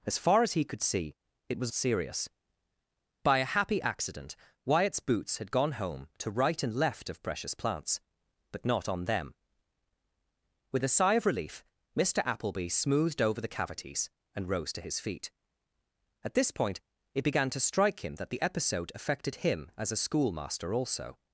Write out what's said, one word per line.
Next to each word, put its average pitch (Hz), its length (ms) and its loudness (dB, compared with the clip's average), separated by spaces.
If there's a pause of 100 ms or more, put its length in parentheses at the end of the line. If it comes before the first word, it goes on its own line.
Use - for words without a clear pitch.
As 104 120 -2
far 202 240 6
as 233 120 2
he 156 100 2
could - 180 -4
see, 82 320 0 (340)
it - 120 -6
was 117 140 -2
serious. 98 560 0 (960)
By 135 140 6
a 131 140 0
happy 202 300 2
accident 76 540 -6 (280)
Wyatt's 170 360 2
boots - 380 0
had 101 120 -8
gone 143 220 2
home 82 360 -4 (100)
to - 120 -4
right 131 320 2
and 113 120 -2
left 143 360 -2
of 85 120 -10
precious - 320 -6
plants - 460 -2 (520)
but - 140 -6
not 117 200 2
on 90 200 -2
them. 87 280 -2 (1400)
With 127 120 2
a 135 40 0
sigh 190 260 4
of 226 120 4
relief 95 380 0 (320)
Mister 185 280 2
Appleby 98 440 -2
smoothed 143 540 2
over 110 180 2
the 110 140 -6
cavities, 80 540 -4 (260)
and 95 140 -4
rose 90 240 0
to 85 100 -8
his 82 200 -6
feet. - 320 -6 (920)
At 113 100 -6
this 254 180 2
point 101 280 0 (340)
it 131 100 0
began 139 260 2
to 135 100 -4
strike - 440 2
him 76 120 -6
that 92 140 -6
the 123 120 -2
episode 104 520 -2
affected - 420 -4
him 85 400 -2
as 107 160 -4
a 107 100 -2
schoolmaster 87 720 0
also. 76 460 -4 (140)